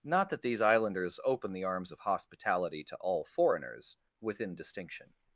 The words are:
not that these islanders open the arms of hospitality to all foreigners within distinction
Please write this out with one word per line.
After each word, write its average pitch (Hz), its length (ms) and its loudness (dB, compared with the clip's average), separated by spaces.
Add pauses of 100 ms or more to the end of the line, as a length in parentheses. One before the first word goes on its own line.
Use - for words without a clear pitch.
not 185 260 2
that 156 120 -4
these 117 200 0
islanders 107 600 4
open 120 300 0
the 92 100 -4
arms 92 280 -2
of 78 80 -16
hospitality 90 840 -2
to - 120 -12
all 90 260 0
foreigners 73 760 0 (220)
within 104 360 -4
distinction - 580 -12 (220)